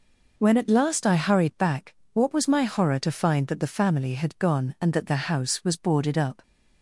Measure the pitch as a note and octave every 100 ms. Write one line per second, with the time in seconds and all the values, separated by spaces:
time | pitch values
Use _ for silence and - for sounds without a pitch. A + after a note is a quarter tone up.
0 | _ _ _ _ G#3+ A#3 A#3 A3 D4 D#4
1 | A3 F3 D#3 G3+ D#3+ _ F3+ C#3 - _
2 | _ A3 C4 D#4 C#4 C#4+ A#3+ - E3+ C3+
3 | E3+ - F3 D3 C#3 D#3 D3+ - G3+ D3+
4 | C3 B2+ D#3 - F#3 C#3+ C3 - F3 D#3
5 | - C#3 - D3+ B2+ - F#3 E3 F3 D3
6 | D3 D3+ C#3 - _ _ _ _